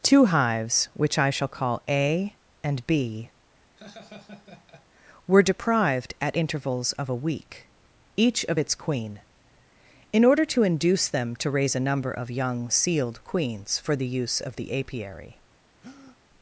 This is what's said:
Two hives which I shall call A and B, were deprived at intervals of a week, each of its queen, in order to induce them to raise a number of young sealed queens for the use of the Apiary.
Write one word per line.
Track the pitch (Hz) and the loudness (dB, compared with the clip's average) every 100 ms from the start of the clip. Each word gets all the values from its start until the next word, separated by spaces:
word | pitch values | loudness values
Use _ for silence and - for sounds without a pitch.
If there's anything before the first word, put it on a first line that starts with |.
Two | - 277 | 6 6
hives | 226 160 123 113 113 - - | 6 4 2 0 -2 -2 -4
which | - 151 - | -2 0 2
I | 139 | 0
shall | - 135 | 0 -4
call | - 127 120 - | -2 -2 -2 -2
A | 139 139 165 202 _ _ _ | 0 0 0 -4 _ _ _
and | 147 135 117 | -4 -4 0
B, | 160 120 110 117 _ _ _ _ _ 214 226 208 214 - 196 - 175 _ - _ _ - - - | -2 0 -6 -12 _ _ _ _ _ -20 -20 -20 -20 -20 -20 -20 -20 _ -20 _ _ -20 -16 4
were | 196 | 6
deprived | 185 185 - 226 175 127 - - | 6 2 0 2 2 0 -4 -6
at | 147 | -2
intervals | 175 160 147 135 127 123 | 0 -2 -2 -2 -2 -4
of | - 131 | -4 -4
a | |
week, | 120 156 135 - - - _ _ _ _ | -2 -2 -4 -8 -20 -20 _ _ _ _
each | - 240 - | 2 2 2
of | - 160 | -2 -2
its | 139 | -2
queen, | - - 139 110 104 _ _ _ _ _ _ _ - _ | -4 -4 -4 -6 -12 _ _ _ _ _ _ _ -20 _
in | 214 | 6
order | 240 285 311 | 6 6 2
to | 254 | 2
induce | 202 160 165 185 - | 2 4 2 2 0
them | 135 120 120 | -2 -4 -4
to | 147 | -2
raise | 139 135 131 | 0 0 0
a | |
number | 135 139 127 | 0 -2 -4
of | - 120 | -6 -6
young | 123 127 123 120 | -4 -4 -4 -2
sealed | - - 160 120 117 | 0 2 0 0 -6
queens | - 185 131 107 101 - | -4 -2 -2 -6 -8 -6
for | - | -2
the | 143 127 | -2 -2
use | 127 120 - | -2 -2 -4
of | 135 123 | -6 -8
the | - 135 | -6 -6
Apiary. | 131 123 98 82 - - _ _ _ _ - 277 269 240 _ _ | -4 -8 -10 -12 -18 -20 _ _ _ _ -20 -20 -20 _ _ _